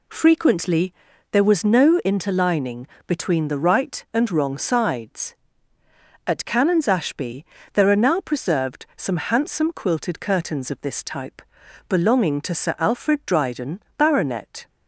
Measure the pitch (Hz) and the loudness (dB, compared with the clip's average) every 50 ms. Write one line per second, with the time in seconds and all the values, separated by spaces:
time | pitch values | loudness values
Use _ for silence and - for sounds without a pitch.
0 | _ _ - - - 330 330 - - 302 208 170 - 190 170 160 180 185 _ _ | _ _ -8 2 4 4 4 6 4 2 2 2 0 0 0 0 0 -2 _ _
1 | _ _ _ _ _ _ - 202 202 208 208 175 - 208 220 247 277 311 330 339 | _ _ _ _ _ _ 2 2 4 4 4 4 4 4 4 6 6 6 4 4
2 | - 196 202 196 - 202 190 185 180 180 170 156 131 127 117 120 127 _ - - | 2 0 -2 0 -2 -2 0 0 0 0 0 -2 -2 -4 -8 -10 -14 _ -20 -20
3 | _ - 165 - - - 175 165 156 143 147 139 151 175 190 240 254 - - - | _ -6 -6 -4 0 0 0 0 0 -2 -2 0 2 2 2 2 0 -4 -12 -16
4 | - _ - 226 240 214 190 156 143 139 135 135 - - 156 240 233 185 139 120 | -16 _ -2 -2 0 2 0 0 0 0 -4 -6 -4 -2 0 0 0 0 -2 -4
5 | 113 107 _ - - - - _ _ _ _ _ _ _ _ _ _ _ _ _ | -8 -12 _ -14 -14 -14 -14 _ _ _ _ _ _ _ _ _ _ _ _ _
6 | _ _ _ _ _ - 165 - - - - 233 277 330 359 330 285 226 190 170 | _ _ _ _ _ -4 -4 -4 -4 -4 0 0 2 2 2 2 2 2 0 0
7 | - - - - 139 120 117 135 - _ - - - - _ - 196 196 202 202 | -2 -8 -8 -8 -8 -8 -8 -12 -16 _ -20 -20 -20 -4 _ 2 4 4 4 4
8 | 220 262 330 392 - - 302 - - - 160 135 131 131 139 - - _ _ - | 2 2 0 -2 -2 -4 -6 -4 0 0 0 0 0 -2 -6 -10 -20 _ _ -8
9 | - - 185 160 - - 226 254 302 - - - 311 330 - - - 185 165 156 | -4 -4 -4 -4 -2 -2 -2 -2 -2 -2 -4 -2 -2 -2 -2 -4 -2 -2 -2 -2
10 | - - 165 - - - 196 180 - - 160 143 131 - 135 _ - 143 - - | -4 -6 -8 -6 -2 -2 -2 -2 -2 -4 -6 -6 -4 -6 -8 _ -6 -8 -8 -8
11 | - - - 139 131 143 _ - - _ _ _ - - - - _ _ 196 175 | -12 -10 -10 -10 -10 -10 _ -18 -20 _ _ _ -20 -20 -20 -20 _ _ 0 2
12 | 170 180 247 262 214 156 143 147 - - 175 - - 170 - - 160 180 240 - | 2 4 2 2 2 0 0 -2 -4 -6 -6 -4 -4 -6 -2 0 0 0 0 0
13 | - - 302 285 _ - 185 156 139 127 123 131 123 131 170 208 _ _ _ - | 0 -2 -2 -2 _ 0 0 0 0 0 -4 -6 -6 -6 -6 -8 _ _ _ 0
14 | 294 320 311 233 165 135 123 110 - _ - - - _ _ _ _ | 0 2 2 0 0 -2 -4 -6 -8 _ -20 -20 -20 _ _ _ _